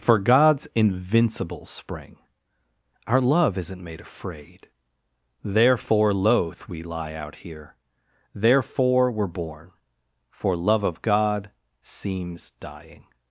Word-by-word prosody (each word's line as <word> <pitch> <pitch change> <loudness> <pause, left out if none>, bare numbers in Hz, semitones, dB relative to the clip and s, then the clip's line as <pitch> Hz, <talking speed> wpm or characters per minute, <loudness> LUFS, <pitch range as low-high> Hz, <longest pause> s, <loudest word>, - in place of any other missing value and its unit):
For 115 +1 +5
God's 135 +8 +5
invincible 105 -4 0
spring - - -10 0.9
our 130 +3 +3
love 135 - +3
isn't 90 0 -7
made 80 -2 -11
afraid; 80 +5 -12 0.8
Therefore, 110 0 +3
loath, 100 -3 0
we 85 -2 -8
lie 80 -2 -7
out 75 -1 -9
here; 75 -3 -14 0.6
therefore 125 +2 +3
were 105 -3 -2
born, 85 0 -9 0.6
For 95 - -2
love 105 +5 +1
of 85 -4 -3
God 105 -1 +1 0.3
seems 90 -3 -5
dying. - - -14
100 Hz, 110 wpm, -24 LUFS, 85-115 Hz, 0.9 s, For